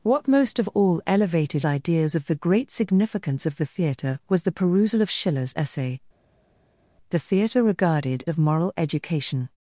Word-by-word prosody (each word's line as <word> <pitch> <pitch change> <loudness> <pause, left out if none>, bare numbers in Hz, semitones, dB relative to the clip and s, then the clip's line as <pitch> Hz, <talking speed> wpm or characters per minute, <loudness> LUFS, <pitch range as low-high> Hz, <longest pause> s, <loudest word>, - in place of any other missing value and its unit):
What 270 +6 +1
most 270 -3 +4
of 235 -4 0
all 195 -5 +2
elevated 165 -7 +1
ideas 155 +2 0
of 150 -3 -3
the 160 -3 -2
great 195 - +1
significance 195 -8 0
of 155 -3 -3
the 155 - -1
theatre 135 -4 -3
was 185 -3 +2
the 190 - 0
perusal 195 +5 +2
of 210 - 0
Schiller's 130 -7 0
essay, 130 -3 -3 1.1
"The 175 - 0
theatre 215 - +1
regarded 155 - +1
of 165 - -3
moral 160 +4 +2
education." 150 -4 -2
170 Hz, 155 wpm, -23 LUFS, 145-200 Hz, 1.1 s, most